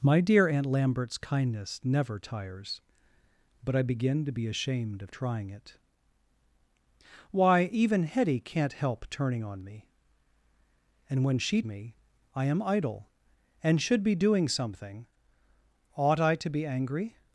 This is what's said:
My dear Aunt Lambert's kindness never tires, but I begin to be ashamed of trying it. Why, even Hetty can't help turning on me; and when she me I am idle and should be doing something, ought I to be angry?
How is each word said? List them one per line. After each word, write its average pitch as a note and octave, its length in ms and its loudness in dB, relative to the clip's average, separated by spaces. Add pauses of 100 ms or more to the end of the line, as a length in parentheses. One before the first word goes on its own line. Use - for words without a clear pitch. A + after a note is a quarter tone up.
My C#3+ 160 6
dear F#3+ 280 6
Aunt C#3+ 180 0
Lambert's C3 540 0
kindness A#2+ 640 -2
never C3 340 0
tires, G2 640 -10 (800)
but B2+ 120 -2
I C3 80 2
begin C3 420 0
to C#3+ 60 -4
be A#2 160 -4
ashamed A2 560 -4
of F#2 80 -16
trying A2+ 400 -6
it. - 260 -20 (1500)
Why, F#3 360 6
even G#3+ 400 2
Hetty D#3 340 0
can't D3 340 -2
help B2+ 380 -4
turning B2+ 320 -2
on G2 200 -10
me; G2+ 260 -18 (1160)
and C3 160 0
when C3+ 140 2
she G#3 260 0
me A2 320 -10 (400)
I C3+ 100 -2
am D#3 160 0
idle E3 460 -2 (560)
and D#3+ 180 4
should A#3 220 2
be G#3 100 4
doing F#3+ 340 4
something, G#2+ 600 -6 (880)
ought D3 240 2
I D#3+ 160 4
to D#3+ 140 -6
be D3 140 -2
angry? C#3 520 -4 (180)